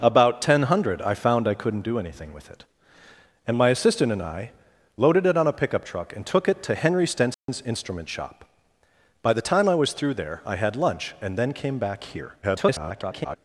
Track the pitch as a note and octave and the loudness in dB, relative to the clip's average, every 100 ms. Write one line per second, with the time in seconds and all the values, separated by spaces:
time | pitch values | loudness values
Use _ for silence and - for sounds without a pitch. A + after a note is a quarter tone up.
0 | A#2 A#2 B2 A#2+ - D3 C3+ F#3+ C#3+ F2+ | 6 6 4 4 4 4 4 2 2 -2
1 | G2+ G2+ A#2+ A#2+ G#2+ G2+ A#2 G#2+ G2+ A#2 | -2 0 2 4 2 0 -2 -2 -4 -4
2 | F2 - D#2 D2+ - - - _ _ _ | -6 -10 -14 -16 -18 -20 -20 _ _ _
3 | - - _ _ - A#2 B2 B2+ - - | -20 -20 _ _ -4 2 4 4 2 2
4 | C3 G2+ E2 E2+ A2+ - _ _ _ - | 0 0 -4 -8 -12 -16 _ _ _ 2
5 | C#3 F3+ F#3 E3+ D#3 C#3+ D3 G2+ - F2+ | 4 4 2 2 0 0 -2 -2 -4 -10
6 | E2+ G#2 - F#3 F#3+ F#3+ - G#2 D#3+ F3+ | -8 -12 0 0 2 -2 -2 0 2 2
7 | E3+ - B2 - - B2 A#2+ A2 - F2+ | 0 2 0 0 -10 -8 -6 -6 -6 -10
8 | D#2+ - C#2+ - - _ _ _ _ _ | -8 -10 -10 -14 -20 _ _ _ _ _
9 | _ _ A#2 A2+ - F3+ G3+ F3 C3+ - | _ _ 0 0 2 2 4 2 0 0
10 | C#3+ A2 D2+ E2+ - G2+ G#2+ A2+ E3 F2 | -2 -2 -6 -8 -6 -2 -2 0 -2 -2
11 | - - G2+ F#2+ B2 C#3+ C#3 C3 G2+ G2 | -10 -10 -6 -2 -2 -2 -6 -4 -6 -6
12 | - E2+ B1+ - G2+ F#2+ G2+ - D#2 G2 | -12 -12 -12 -6 -2 2 0 0 -8 -8
13 | F#2+ - - - | -10 -8 -10 -10